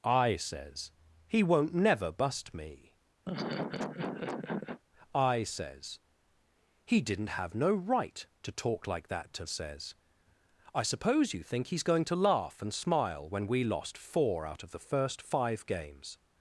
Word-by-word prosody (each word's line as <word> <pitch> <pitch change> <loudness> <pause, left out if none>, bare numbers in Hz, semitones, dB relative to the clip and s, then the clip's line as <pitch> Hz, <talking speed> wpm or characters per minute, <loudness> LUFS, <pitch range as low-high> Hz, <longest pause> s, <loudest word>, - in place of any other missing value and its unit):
I 120 -3 +5
says 75 -1 -6 0.4
He 225 -1 +5
won't 170 -3 +5
never 200 +4 +5
bust 135 0 -1
me. 75 -4 -13 2.2
I 130 -4 +4
says 105 - -7 0.9
He 230 -3 +5
didn't 105 - -2
have 90 -3 -4
no 160 - +4
right 215 +6 0 0.2
to - - -6
talk - - -2
like - - -4
that - - -6
to - - -7
says - - -6 0.8
I - - +1
suppose 265 +1 +3
you - - -7
think 120 +1 -3
he's 170 -4 -1
going 165 -2 +4
to 175 +2 0
laugh 195 - +3
and 105 0 -4
smile 95 - +1
when 100 +4 -3
we 125 +3 +2
lost 110 -3 -2
four 80 -1 +1
out 75 0 -9
of - - -16
the - - -10
first 135 -2 -1
five 115 -3 0
games. 75 -5 -6
125 Hz, 145 wpm, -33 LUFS, -, 2.2 s, I